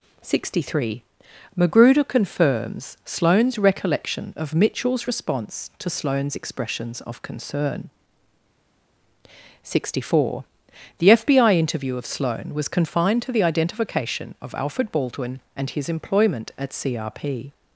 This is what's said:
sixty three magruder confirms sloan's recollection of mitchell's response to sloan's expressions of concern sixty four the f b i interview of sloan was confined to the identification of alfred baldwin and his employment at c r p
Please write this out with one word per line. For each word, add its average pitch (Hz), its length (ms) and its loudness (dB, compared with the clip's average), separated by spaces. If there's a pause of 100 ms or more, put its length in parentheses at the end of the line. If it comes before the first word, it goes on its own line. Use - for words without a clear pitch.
(240)
sixty - 400 -2
three 120 400 -4 (520)
magruder 233 480 6
confirms 135 1000 0
sloan's 220 540 2
recollection - 760 0
of 156 200 -6
mitchell's 240 520 2
response - 720 -6
to - 120 -6
sloan's 139 480 -2
expressions - 640 -6
of - 220 -10
concern - 640 -4 (1700)
sixty - 440 -4
four 143 360 0 (540)
the 180 140 8
f 233 140 6
b 269 140 6
i 220 140 6
interview 139 420 0
of 123 100 -6
sloan 127 480 -4
was 151 140 -2
confined 180 540 0
to - 100 -8
the 220 120 2
identification 160 1000 -2
of - 140 -10
alfred 147 360 -4
baldwin 131 480 -4 (160)
and 139 140 -2
his 143 180 -4
employment 170 680 0
at 135 160 -6
c 123 240 -4
r 110 140 -4
p 139 420 -6 (220)